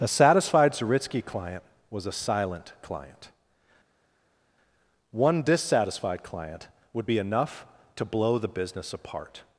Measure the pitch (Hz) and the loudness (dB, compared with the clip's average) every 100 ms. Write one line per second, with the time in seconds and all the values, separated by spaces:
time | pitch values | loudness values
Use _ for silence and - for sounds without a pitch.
0 | 131 - 147 185 - 156 147 - 110 135 | -2 6 8 6 4 4 4 2 0 0
1 | - 127 - 104 87 90 _ _ _ 107 | 0 -6 -6 -8 -8 -10 _ _ _ -8
2 | 95 - - 104 98 85 - - - 82 | -6 -6 -2 0 0 -4 -12 -20 -12 -12
3 | 69 - - _ _ _ _ _ _ _ | -12 -20 -20 _ _ _ _ _ _ _
4 | _ _ _ _ _ _ _ _ _ _ | _ _ _ _ _ _ _ _ _ _
5 | _ 113 139 165 143 160 - 123 101 - | _ 2 2 4 2 2 4 2 2 -4
6 | 95 90 - 90 80 80 - _ _ 117 | -6 -6 -8 -12 -10 -12 -16 _ _ -8
7 | 104 113 98 110 147 - - - _ - | -2 -2 0 0 -2 -6 -20 -20 _ -8
8 | 107 113 110 120 104 92 92 92 - 101 | -4 0 2 0 -2 -4 -6 -8 -12 -14
9 | - 80 76 - - | -10 -12 -12 -18 -20